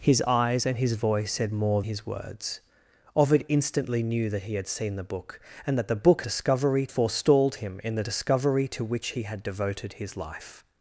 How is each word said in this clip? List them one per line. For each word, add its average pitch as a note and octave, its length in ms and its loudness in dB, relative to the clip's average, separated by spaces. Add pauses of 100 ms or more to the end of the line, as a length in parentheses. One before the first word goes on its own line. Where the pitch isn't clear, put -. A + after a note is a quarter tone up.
His B2 240 4
eyes B2 400 0
and B2+ 140 -2
his B2 140 0
voice G#2+ 380 0
said G#2+ 220 -2
more G#2 320 0
his G#2 240 -6
words. - 520 -8 (560)
Ovid D3 320 4
instantly C#3 540 0
knew A2+ 300 0
that G2 120 -4
he G#2+ 120 -6
had G2 120 -4
seen G2+ 280 -4
the F#2+ 80 -6
book; - 360 -10 (280)
and C#3 100 0
that A#2+ 120 -2
the A#2 60 2
book E3+ 280 6
discovery C3+ 680 0
forestalled C3+ 680 4
him G2 280 -8
in A2+ 120 -4
the G#2+ 80 0
discovery C3+ 680 0
to - 160 -6
which A2+ 280 -4
he A#2+ 100 -6
had G#2 200 -8
devoted G2+ 520 -4
his - 200 -10
life. - 480 -10 (180)